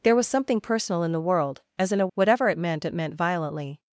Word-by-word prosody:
There 230 0 +6
was 245 -1 +3
something 265 -4 0
personal 215 -6 -1
in 165 - -1
the 165 -1 -1
world, 160 -6 0 0.2
as 185 +1 0
in 200 - +2
a; 190 - +2
whatever 225 +7 +4
it 165 - +1
meant 165 -2 -3
it - - -5
meant 160 -3 -4
violently. 155 -4 -3
175 Hz, 245 wpm, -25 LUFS, 160-220 Hz, 0.2 s, There